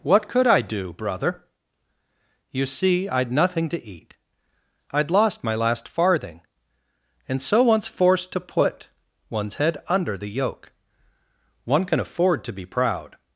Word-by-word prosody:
What 210 +3 +4
could 255 +1 +3
I 230 - +7
do, 95 -5 -6
brother? - - -3 1.1
You 135 +1 -2
see, 180 +8 +2
I'd 130 -9 -1
nothing 165 +3 +1
to 170 -6 -5
eat, 95 -6 -16 0.7
I'd 150 +2 0
lost 210 +2 +3
my 110 -2 -1
last 115 +1 0
farthing, 170 - 0 0.9
and 130 0 -1
so 210 - +4
one's 220 -4 +4
forced 185 0 +2
to 185 - -1
put 180 - -1 0.4
one's 105 -1 -4
head 150 +1 +1
under 175 - 0
the 105 - -8
yoke. 130 +6 -5 0.9
One 150 +9 +2
can - - 0
afford 175 - 0
to - - -5
be 95 -1 -10
proud. 125 +7 -2
155 Hz, 150 wpm, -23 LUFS, 115-185 Hz, 1.1 s, I